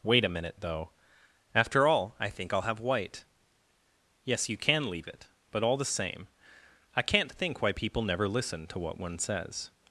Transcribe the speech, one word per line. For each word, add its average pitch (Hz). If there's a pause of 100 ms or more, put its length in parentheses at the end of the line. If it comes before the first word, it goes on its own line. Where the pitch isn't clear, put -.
Wait 113
a 95
minute, 85
though; 82 (600)
after 123
all, 117
I 104
think 95
I'll 95
have 110
white.... 117 (1000)
Yes, -
you 107
can 151
leave 85
it; - (240)
but 107
all 123
the 139
same, - (680)
I 127
can't 196
think 170
why 104
people 113
never 101
listen 98
to -
what 82
one 85
says." - (180)